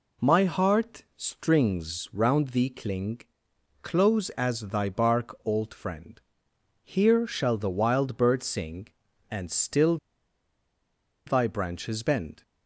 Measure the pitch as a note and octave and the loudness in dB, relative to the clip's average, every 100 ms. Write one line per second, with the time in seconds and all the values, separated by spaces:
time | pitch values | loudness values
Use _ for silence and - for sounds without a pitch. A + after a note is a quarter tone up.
0 | _ _ B2+ F3 F#3+ D#3 F#3+ G#3 A3 - | _ _ 2 4 2 2 2 2 0 -12
1 | _ _ - - - D#3+ A#2 F2+ D#2+ F2 | _ _ -12 -6 2 4 4 0 -6 -10
2 | - G2 A#2 D3 C#3 B2 B2+ - G#2 F#2+ | -10 0 2 2 0 0 -2 -4 -6 -4
3 | G2+ A#2 - _ _ _ _ _ - E3+ | -4 -6 -14 _ _ _ _ _ -4 2
4 | G3+ A3+ F#3+ - B2 A#2 G#2 G#2 G2+ F#2+ | 4 2 -4 -4 -2 -2 -4 -2 -2 0
5 | A#2 A#2+ A#2+ - A2+ G#2+ G#2+ - G2+ D#2 | 2 2 -2 -8 -2 -2 -4 -8 -8 -8
6 | D#2 - _ _ _ _ _ _ _ F#3+ | -14 -20 _ _ _ _ _ _ _ 2
7 | G#3+ A#3 A#3 - B2+ A2+ G2+ F#2 A2+ C3 | 4 4 0 -2 0 0 -2 0 2 2
8 | C#3 A2+ A#2+ B2+ - - D#2+ E2+ G#2 _ | -2 2 2 2 -2 -6 -6 -10 -14 _
9 | _ _ _ G#2+ F2+ - - C#3+ D#3+ E3 | _ _ _ -8 -6 -4 -2 2 2 0
10 | _ _ _ _ _ _ _ _ _ _ | _ _ _ _ _ _ _ _ _ _
11 | _ _ - C3 A#2 G2+ F2+ F2 - A2 | _ _ -2 0 0 -2 -4 -6 -6 -4
12 | C3+ C3+ D#2+ - _ _ | -2 -2 -4 -14 _ _